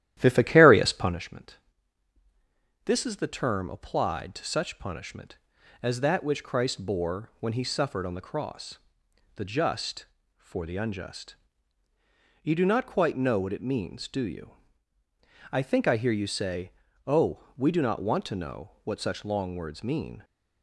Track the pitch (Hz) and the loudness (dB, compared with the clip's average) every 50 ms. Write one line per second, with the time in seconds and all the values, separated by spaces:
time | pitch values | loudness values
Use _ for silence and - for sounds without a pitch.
0 | _ _ _ - - 127 - - 113 - - 160 165 143 110 95 - - - - | _ _ _ 4 4 6 6 6 2 8 10 12 12 12 12 10 8 2 -2 -2
1 | - 92 85 85 - - - - - - - _ _ _ _ _ _ _ _ _ | -2 -2 -2 -4 -8 -12 -16 -18 -20 -20 -20 _ _ _ _ _ _ _ _ _
2 | _ _ _ _ _ _ _ _ _ _ _ _ _ _ _ _ _ - 240 240 | _ _ _ _ _ _ _ _ _ _ _ _ _ _ _ _ _ 0 0 0
3 | - 254 208 - 165 147 - - - 127 104 95 92 - - - - - - 156 | 0 -6 -4 -4 -6 -6 -4 -2 0 0 0 0 -2 -6 -8 -10 -12 -4 -2 0
4 | 120 95 80 - - - - - - - - 151 170 - - _ - 101 85 69 | 0 0 -2 -4 -6 -10 -14 -12 -10 -4 -4 -4 -4 -4 -10 _ -10 -10 -8 -8
5 | - - - - - - - _ _ _ _ _ _ - - _ - 120 123 123 | -12 -12 -14 -16 -18 -18 -20 _ _ _ _ _ _ -20 -16 _ -4 -4 -2 0
6 | 131 147 170 185 - 147 147 - - - - 127 120 131 - - 98 95 101 87 | 0 0 0 0 -2 -4 -4 -4 -6 -4 -2 -2 0 -2 -4 -6 -4 -4 -2 -2
7 | 85 82 90 98 113 - _ _ - 113 110 123 123 - - - 143 135 - 95 | -2 -4 -4 -6 -10 -14 _ _ -6 -4 -4 -4 -4 -4 -2 -2 -4 -2 -2 -6
8 | 90 90 90 92 - - - 151 131 - - - - - - - _ _ _ _ | -6 -4 -6 -8 -10 -8 -8 -6 -6 -6 -10 -12 -16 -16 -18 -20 _ _ _ _
9 | _ _ _ _ _ _ _ - - 95 107 143 165 131 - - - - - - | _ _ _ _ _ _ _ -10 -10 -4 -2 0 0 0 -2 -4 -8 -10 -10 -12
10 | - _ _ _ _ _ _ _ _ - - 95 82 82 87 95 110 113 98 95 | -18 _ _ _ _ _ _ _ _ -8 -6 -6 -6 -4 -4 -4 -4 -4 -6 -6
11 | 85 - - - - - - _ _ _ _ _ _ _ _ _ _ _ _ _ | -10 -12 -14 -16 -18 -18 -20 _ _ _ _ _ _ _ _ _ _ _ _ _
12 | _ _ _ _ _ _ _ _ _ 151 160 165 185 185 214 254 247 - - 208 | _ _ _ _ _ _ _ _ _ -2 0 2 2 2 2 2 -2 -2 0 2
13 | 175 147 - 131 131 131 117 98 95 95 98 - 98 127 139 120 87 - - - | 2 2 0 0 0 2 2 0 0 -2 -4 -6 -4 -2 -2 -2 -4 -6 -10 -12
14 | - - - 135 127 92 65 50 - - - _ _ _ _ _ _ _ _ _ | -14 -8 -6 -4 -4 -4 -6 -10 -14 -18 -20 _ _ _ _ _ _ _ _ _
15 | _ _ _ _ _ _ _ - - - - 131 139 - - 262 - 165 127 107 | _ _ _ _ _ _ _ -20 -14 -4 -4 -4 0 2 0 2 4 2 2 2
16 | 117 123 110 104 101 101 - - 104 92 90 90 90 92 _ _ _ _ _ _ | 2 0 0 0 -2 -4 -4 -4 -4 -4 -4 -6 -8 -10 _ _ _ _ _ _
17 | _ 131 139 165 139 92 - - - - _ - 123 156 165 175 139 117 98 - | _ 0 2 2 2 2 0 -8 -16 -20 _ 0 0 0 2 2 0 0 0 -2
18 | 95 104 131 190 - - 110 92 85 69 57 52 78 - _ _ _ 107 104 - | -2 -2 -2 -2 -2 -6 -6 -6 -6 -8 -10 -12 -14 -18 _ _ _ -6 -6 -4
19 | - 104 92 - - 104 104 101 95 90 90 90 82 78 76 - - 113 151 151 | -4 -6 -6 -4 -6 -4 -4 -4 -4 -4 -6 -8 -8 -8 -10 -8 -6 -4 -4 -4
20 | 87 60 58 57 - _ _ _ _ _ _ _ | -6 -8 -12 -16 -18 _ _ _ _ _ _ _